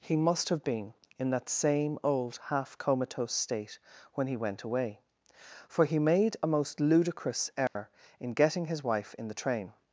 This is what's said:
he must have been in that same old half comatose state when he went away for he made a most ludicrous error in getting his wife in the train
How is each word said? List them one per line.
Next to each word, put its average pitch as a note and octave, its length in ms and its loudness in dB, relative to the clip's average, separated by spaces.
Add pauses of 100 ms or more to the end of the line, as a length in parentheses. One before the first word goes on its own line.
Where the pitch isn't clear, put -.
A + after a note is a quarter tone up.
he - 140 0
must E3 340 2
have D#3+ 140 0
been A2 320 -4 (240)
in C3 100 -2
that B2+ 180 -2
same D3 560 0
old B2+ 420 0
half C3+ 320 -4
comatose B2+ 560 -2
state - 440 -4 (380)
when C3+ 100 0
he C3 100 -4
went G#2+ 280 -4
away A#2 380 -2 (680)
for E3 160 4
he D3+ 140 0
made F3+ 420 4
a D#3+ 60 2
most D3+ 320 0
ludicrous D#3+ 760 2
error A2+ 360 -2 (280)
in B2 140 -6
getting D#3+ 320 4
his D3+ 180 -6
wife A2 340 -2
in A2+ 100 -8
the G#2+ 140 -8
train G#2+ 320 -4 (200)